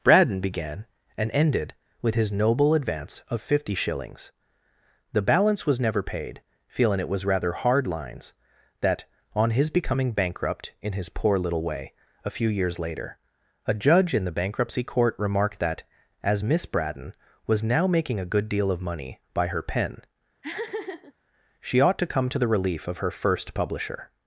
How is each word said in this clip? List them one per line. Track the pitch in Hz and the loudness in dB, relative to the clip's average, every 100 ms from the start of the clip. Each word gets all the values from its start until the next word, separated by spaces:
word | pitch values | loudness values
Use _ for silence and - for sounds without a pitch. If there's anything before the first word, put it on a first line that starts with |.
BRADDON | - 170 156 95 | 8 8 6 2
began | 95 85 78 85 - _ _ - | -2 -2 -6 -8 -12 _ _ -4
and | 110 | -2
ended | 131 160 104 76 - _ _ | 2 2 2 -2 -12 _ _
with | 117 | 0
his | 117 107 | 0 0
noble | 101 107 127 147 | 2 2 4 4
advance | 156 123 78 76 - _ | 4 0 -6 -8 -12 _
of | 117 | -6
fifty | - 147 - | 0 0 0
shillings. | 98 - 73 58 - - _ _ _ _ _ _ _ _ | -2 -2 -2 -6 -12 -16 _ _ _ _ _ _ _ _
The | 110 | 0
balance | 98 156 208 208 | 4 4 4 2
was | - 127 | 0 2
never | 117 107 | 2 0
paid; | - 87 71 60 _ _ _ | -2 -6 -8 -12 _ _ _
feeling | - 117 98 | 0 2 2
it | 78 | 0
was | 95 | -2
rather | 98 95 90 | 0 0 0
hard | - 123 135 | 0 0 2
lines | 120 80 65 57 - _ _ _ _ _ | 0 -6 -8 -12 -14 _ _ _ _ _
that, | 95 90 - _ _ | 0 0 -4 _ _
on | 107 113 | 0 2
his | 117 151 | 2 2
becoming | - - 131 127 | 0 0 0 0
bankrupt | 107 90 87 78 90 - _ | 0 -2 -2 -4 -4 -10 _
in | 104 | -6
his | 90 85 | -4 -4
poor | - 107 98 | 0 2 2
little | 87 82 | 2 0
way | 80 71 67 _ _ _ | -2 -6 -10 _ _ _
a | 104 | -8
few | - 113 | -2 -2
years | 104 92 82 | 0 0 -2
later, | 82 73 58 - _ _ _ _ - | -6 -6 -10 -14 _ _ _ _ -4
a | |
judge | 107 131 175 180 | 0 4 4 4
in | 117 | 0
the | 92 | 0
Bankruptcy | 82 95 107 120 - | -2 -4 -2 -2 -2
Court | 123 - 120 - | -2 0 0 0
remarked | 101 101 101 - | -2 0 0 0
that, | 82 82 - _ _ _ | -4 -4 -12 _ _ _
as | 98 104 | -2 0
Miss | 107 165 | 2 0
Braddon | - 92 78 69 71 - _ _ - | 0 -2 -2 -6 -12 -14 _ _ -2
was | 110 | 0
now | 110 131 185 | 2 2 2
making | 170 156 107 | 2 0 -4
a | |
good | 90 104 107 | 0 -2 0
deal | 101 98 | 0 2
of | 87 | 0
money | 90 82 65 - _ | -2 -6 -8 -12 _
by | 87 87 | -2 0
her | 87 | -2
pen, | - 123 87 - _ _ _ _ 294 359 440 440 - - 277 _ _ _ _ _ | -2 -2 -2 -6 _ _ _ _ -12 -8 -6 -6 -8 -12 -18 _ _ _ _ _
she | - 127 | -2 2
ought | 147 196 | 2 2
to | 175 | -2
come | 139 127 | 0 0
to | 127 | 0
the | 120 | 2
relief | 107 92 82 - | 2 0 -2 -6
of | 90 | -4
her | 92 | -4
first | - 104 92 - | 0 0 0 -2
publisher. | - 87 78 - - - _ | -4 -2 -4 -6 -10 -14 _